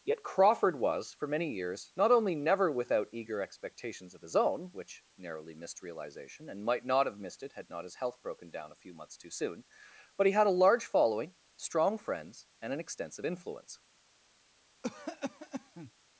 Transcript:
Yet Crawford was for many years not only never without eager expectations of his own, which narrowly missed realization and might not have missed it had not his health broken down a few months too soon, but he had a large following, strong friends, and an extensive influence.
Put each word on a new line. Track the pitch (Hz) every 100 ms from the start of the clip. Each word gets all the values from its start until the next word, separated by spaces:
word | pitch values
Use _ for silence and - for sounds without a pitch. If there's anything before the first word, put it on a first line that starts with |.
Yet | - 143
Crawford | - - 196 226 190 143
was | 101 82 104
for | - 143
many | 156 165
years | 101 90 95 -
not | - 220
only | 240 208
never | 156 147 190 185
without | 123 120 113 104
eager | 117 110 107
expectations | 95 - 98 - 120 - 90
of | 90
his | 82
own, | 175 220 104 180
which | 98 87 - _
narrowly | - 90 80 80
missed | 78 82 -
realization | 90 80 76 73 69 - 156
and | 101
might | 107 123
not | 127 131
have | 135 101
missed | 98 -
it | 135
had | - 90
not | 87
his | 90
health | - 127 -
broken | 98 82 85
down | 80 76
a | 73
few | 92
months | 82 78 -
too | 85
soon, | - 131 90 - - - - - -
but |
he | 196
had | 196 214
a | 180
large | 185 233
following, | - 190 120 107 160 _ _
strong | - - 165 170 214
friends, | - 87 80 120 - _
and | 113
an | 139
extensive | 170 - 80 -
influence. | 131 175 101 64 - - _ _ _ _ _ _ _ _ _ _ 240 - - - 269 - 311 262 _ 175 135 _ _